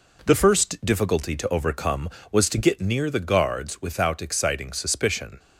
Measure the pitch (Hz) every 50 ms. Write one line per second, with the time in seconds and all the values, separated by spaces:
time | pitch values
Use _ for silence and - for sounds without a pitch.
0 | _ _ _ - - - 151 - - 196 208 - - - - - - - 113 95
1 | 107 92 90 78 - - 80 76 - - 87 82 76 80 73 - - - 71 69
2 | 73 85 - - - - - 107 101 - - 110 110 170 - - 95 101 117 131
3 | 147 156 139 107 87 85 98 95 78 64 62 62 69 - - - - 87 80 -
4 | 90 82 80 - 85 76 - - - 80 71 71 65 65 62 - - - - -
5 | - 107 - - 71 55 - - _ _ _